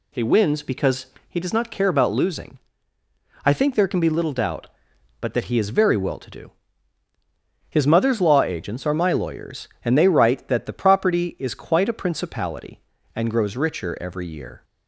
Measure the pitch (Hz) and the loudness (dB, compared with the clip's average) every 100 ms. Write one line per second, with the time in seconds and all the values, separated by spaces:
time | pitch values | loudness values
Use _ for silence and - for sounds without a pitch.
0 | _ - 117 196 180 147 - 131 139 131 | _ -6 0 2 2 0 -4 0 0 0
1 | - - _ 170 175 220 233 - 196 143 | -10 -20 _ -6 -2 -4 -4 -2 0 2
2 | 113 113 185 135 - - _ _ _ _ | 2 2 -2 -4 -14 -18 _ _ _ _
3 | _ _ _ _ - 143 277 233 196 180 | _ _ _ _ 0 2 2 2 2 2
4 | 170 156 165 127 98 78 - _ _ _ | 0 0 -2 -2 -2 -4 -12 _ _ _
5 | _ _ 117 123 95 120 101 147 220 110 | _ _ -4 -4 0 -2 0 0 2 2
6 | 92 76 - - 92 _ _ _ _ _ | -2 -6 -12 -18 -18 _ _ _ _ _
7 | _ _ _ _ _ _ _ 156 139 165 | _ _ _ _ _ _ _ 0 4 4
8 | 262 226 175 143 87 85 87 117 151 156 | 4 0 4 4 2 -4 -6 -6 -4 -2
9 | 180 139 82 64 50 - - _ 123 131 | 0 0 -2 -8 -12 -14 -18 _ 0 4
10 | 185 156 117 135 - 120 - - 190 190 | 6 6 4 2 -2 -2 -2 0 4 4
11 | 190 175 175 - 131 - - 165 202 - | 2 -2 -4 -6 -8 -8 -2 0 0 -2
12 | 180 165 165 - 90 71 - - _ _ | -4 -4 -6 -4 -6 -6 -12 -18 _ _
13 | _ - 117 113 104 117 156 - 87 - | _ -4 -2 0 -2 -2 -4 -4 -8 -6
14 | 90 90 87 78 60 - _ _ | -8 -6 -8 -8 -12 -16 _ _